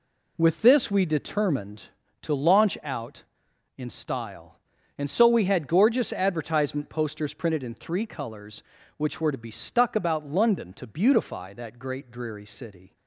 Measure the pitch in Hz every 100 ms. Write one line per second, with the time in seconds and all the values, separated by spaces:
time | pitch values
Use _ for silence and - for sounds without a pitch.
0 | _ _ _ - 165 - 226 277 - 202
1 | 175 151 - - 208 131 101 104 - _
2 | _ _ - 139 151 196 214 - 151 123
3 | 120 - _ _ _ _ _ - 123 -
4 | - 131 110 92 85 _ _ _ _ -
5 | 143 - 240 233 190 190 143 175 214 233
6 | 233 190 190 170 - 160 147 147 147 -
7 | 156 - 151 - 165 156 123 113 - 175
8 | 226 - 127 107 104 - _ _ - _
9 | 147 - 160 131 113 - - - 240 214
10 | 170 160 147 156 233 160 90 - 117 147
11 | 226 269 - 104 92 104 117 117 131 131
12 | 127 117 117 107 104 - 113 90 92 _